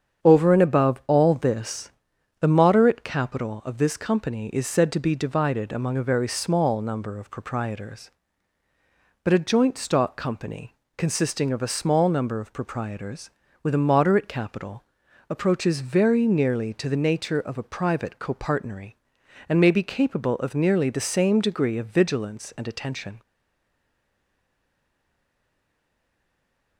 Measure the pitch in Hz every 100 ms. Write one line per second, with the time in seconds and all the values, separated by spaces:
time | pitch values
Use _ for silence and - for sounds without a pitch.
0 | _ _ 170 156 170 180 170 143 135 127
1 | - 147 156 151 135 113 113 - - _
2 | _ _ _ _ 156 156 170 208 240 226
3 | - 147 123 131 113 107 - 117 151 -
4 | - 220 - 117 107 - 127 - 165 165
5 | 160 151 139 156 147 120 107 117 127 131
6 | 127 127 120 - - 175 165 110 110 110
7 | 104 101 101 - - 123 117 104 104 110
8 | - _ _ _ _ _ _ _ _ _
9 | _ _ 175 180 160 226 262 - - 139
10 | 127 - - 113 110 107 117 _ _ -
11 | 165 - 160 - 139 127 123 - 156 156
12 | 175 151 120 113 107 - 120 127 107 101
13 | 101 156 - _ _ _ 156 143 143 139
14 | 156 202 - 135 104 - 101 101 _ _
15 | _ _ _ - 196 180 180 147 127 170
16 | 220 233 233 170 135 123 110 110 139 139
17 | 156 160 - 151 - 123 - - 180 165
18 | 110 - - - - 147 117 98 101 _
19 | _ _ _ - - 165 175 180 185 -
20 | 269 - 123 120 135 143 170 196 135 135
21 | - - 190 214 208 175 131 113 110 160
22 | 180 131 104 107 - - 117 - 135 131
23 | 101 110 _ _ _ _ _ _ _ _
24 | _ _ _ _ _ _ _ _ _ _
25 | _ _ _ _ _ _ _ _ _ _
26 | _ _ _ _ _ _ _